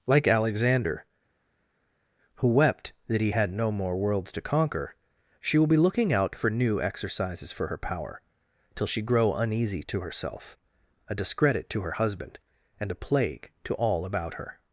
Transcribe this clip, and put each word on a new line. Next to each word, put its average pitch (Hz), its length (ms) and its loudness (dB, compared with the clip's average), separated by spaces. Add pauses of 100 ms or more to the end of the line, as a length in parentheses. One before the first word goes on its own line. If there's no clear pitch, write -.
Like 147 200 4
Alexander, 110 760 2 (1300)
who 127 120 2
wept, 123 440 4 (160)
that 113 120 0
he 107 120 2
had 101 200 0
no 107 220 -2
more 95 240 -2
worlds 101 360 0
to - 100 -6
conquer, 151 520 -2 (460)
she - 180 2
will 156 80 6
be 156 120 4
looking 185 340 4
out 98 240 2
for 113 160 0
new 110 320 2
exercises - 720 -4
for 82 160 -4
her - 100 -6
power, - 440 -6 (520)
till 95 140 -2
she - 120 -2
grow 113 320 2
uneasy 107 520 -2
to 98 160 -4
herself, - 580 -8 (500)
a 107 60 -4
discredit 101 560 0
to 104 120 -2
her 87 100 -6
husband, 101 480 -4 (420)
and 101 100 -6
a 90 60 -4
plague 110 560 -2 (120)
to - 100 -4
all 95 300 0
about 92 300 -4
her. - 240 -12 (140)